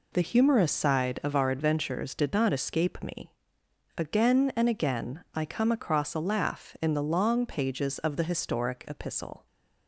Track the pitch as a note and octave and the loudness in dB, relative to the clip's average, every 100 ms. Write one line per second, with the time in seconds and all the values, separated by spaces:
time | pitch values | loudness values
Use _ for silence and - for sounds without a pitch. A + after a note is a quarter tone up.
0 | _ F#3 F3 A#3 C#4 C4 E3+ - D3 C3+ | _ -4 2 4 6 6 4 2 2 2
1 | B2+ B2+ D3 C#3+ C3 C3 D3+ D#3 - B2 | 0 -2 0 0 0 0 0 0 -2 -4
2 | C3+ - D3 G3+ A3+ C#3+ - E3 F3+ - | -6 -2 0 2 2 0 -2 0 0 -2
3 | - - - _ _ _ _ _ _ - | -8 -8 -14 _ _ _ _ _ _ -6
4 | D#3 G#3 A#3 B3+ C#4 - A#3 A3 C#3+ A#2+ | -2 2 4 4 2 2 0 2 0 0
5 | A#2+ D3+ - - D#3 - A3+ A3+ - D#3 | -4 -8 -8 -6 -4 0 0 0 0 0
6 | D3 D#3+ E3+ G#3+ D#3 - - - D#3+ D3 | 0 -4 -2 0 -2 -4 -14 -4 0 0
7 | D3 E3+ G#3+ A#3+ A#3+ - C3+ C3 C#3 - | 0 0 2 0 -2 -2 -2 -2 -4 -2
8 | D#3 C#3+ D#3+ F3 - A#2+ A#2+ B2+ - D3 | -2 -2 -2 -2 -2 -2 -2 -4 -10 -10
9 | - - - - _ _ _ _ | -8 -8 -8 -12 _ _ _ _